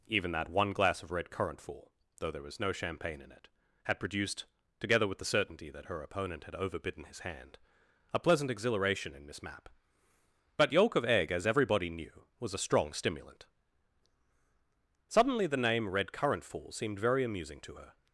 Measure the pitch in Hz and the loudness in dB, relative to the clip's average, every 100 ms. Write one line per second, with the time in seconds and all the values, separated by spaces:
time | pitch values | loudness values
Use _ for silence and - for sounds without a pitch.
0 | - 107 90 80 80 87 101 95 95 82 | 0 0 0 -2 0 2 2 4 2 2
1 | 80 87 - - 92 73 - 71 - _ | -4 -6 -4 -4 -4 -4 -12 -14 -16 _
2 | _ - 85 76 71 - 101 90 90 85 | _ -8 -6 -6 -10 -4 -4 -2 -4 -4
3 | 85 76 67 - - _ _ _ - 104 | -6 -8 -14 -20 -20 _ _ _ -4 -2
4 | 101 101 101 - - _ _ _ 104 117 | -2 -2 -2 -4 -12 _ _ _ 0 2
5 | 104 95 - 110 95 78 76 69 - 85 | 2 -2 0 0 0 -6 -12 -14 -8 -8
6 | 71 98 95 78 - 80 95 85 98 - | -6 -6 -6 -8 -10 -6 -4 -2 -6 -8
7 | 71 - 92 73 65 - _ _ _ _ | -16 -10 -10 -10 -16 -20 _ _ _ _
8 | _ 117 160 160 139 104 117 107 98 98 | _ 0 4 4 2 -2 0 2 2 2
9 | - 69 71 - 82 - - - _ _ | -4 -10 -16 -12 -12 -14 -18 -20 _ _
10 | _ _ _ _ _ - 147 147 233 - | _ _ _ _ _ 0 4 6 6 4
11 | 120 110 80 90 101 120 123 104 87 82 | 4 4 4 2 4 4 4 4 2 -6
12 | 76 - _ _ 113 95 - 123 76 - | -10 -14 _ _ -6 -4 2 4 4 -2
13 | 107 76 - - - _ _ _ _ _ | -2 -4 -10 -20 -20 _ _ _ _ _
14 | _ _ _ _ _ _ _ _ _ _ | _ _ _ _ _ _ _ _ _ _
15 | _ - 254 240 180 139 117 117 107 95 | _ 4 6 4 2 2 2 2 2 0
16 | 98 - 147 98 - 78 76 - 113 101 | 0 0 0 0 -4 -12 -10 -6 -6 0
17 | 117 131 123 98 73 69 - - - _ | 2 2 0 -2 -6 -12 -14 -14 -18 _
18 | _ | _